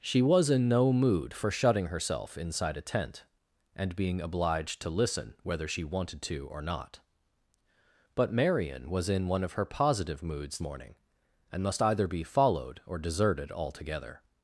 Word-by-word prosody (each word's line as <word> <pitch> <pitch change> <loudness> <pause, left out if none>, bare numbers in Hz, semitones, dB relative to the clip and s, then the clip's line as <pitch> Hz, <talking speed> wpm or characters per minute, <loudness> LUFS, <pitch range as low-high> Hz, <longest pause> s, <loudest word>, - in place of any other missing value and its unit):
She 130 -1 +4
was 170 +2 +7
in 130 -3 +5
no 125 +2 +6
mood 130 0 +3
for 105 - -2
shutting 105 -4 +3
herself 80 -1 -4
inside 85 -1 -3
a 75 - -8
tent, - - -4 0.5
and 95 -2 -4
being 90 -1 -1
obliged 85 -2 -2
to - - -4
listen - - 0
whether 80 -3 -3
she 80 +3 -3
wanted 80 -1 -5
to 70 +1 -5
or 75 - -10
not. 80 +2 -7 1.1
But - - +2
Marion 65 +1 +1
was 90 +1 -1
in 95 -2 +1
one 95 +1 +1
of 90 -1 -4
her 100 - -1
positive 140 - 0
moods 75 -3 -6
morning, - - -9 0.6
and 95 - -4
must 100 +2 +1
either 110 -2 +4
be 85 -2 -4
followed 135 +6 +2
or 90 - -6
deserted 85 -1 0
altogether. - - -7
90 Hz, 165 wpm, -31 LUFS, 80-105 Hz, 1.1 s, was